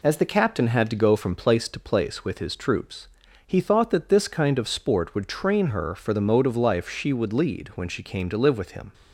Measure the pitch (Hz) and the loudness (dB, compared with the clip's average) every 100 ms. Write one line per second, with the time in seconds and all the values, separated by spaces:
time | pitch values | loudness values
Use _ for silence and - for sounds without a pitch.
0 | 147 156 175 208 170 - 120 120 113 113 | 0 2 0 2 0 2 2 2 2 2
1 | 107 107 101 85 - 113 - - - 104 | 4 4 0 -2 2 2 0 -12 -2 0
2 | 78 - 101 87 82 - - 107 - - | 0 -6 -10 -8 -8 -6 -2 -2 -2 -18
3 | - _ _ _ _ 185 - 208 226 175 | -20 _ _ _ _ 0 2 2 2 -2
4 | - 202 - - 143 131 113 - - 98 | 2 2 2 -2 0 0 -2 -4 0 0
5 | 82 104 101 - 190 208 175 107 78 95 | 0 -6 -6 -4 0 0 0 -2 -4 -6
6 | - 107 101 117 131 117 120 107 - - | -2 0 4 4 2 2 2 0 -4 -6
7 | 147 127 110 113 165 92 - - 87 - | -4 -2 -2 0 -2 -4 -10 -8 -8 -8
8 | 95 98 90 107 139 113 90 - 101 _ | -8 -6 -4 2 0 0 -6 -10 -16 _
9 | _ | _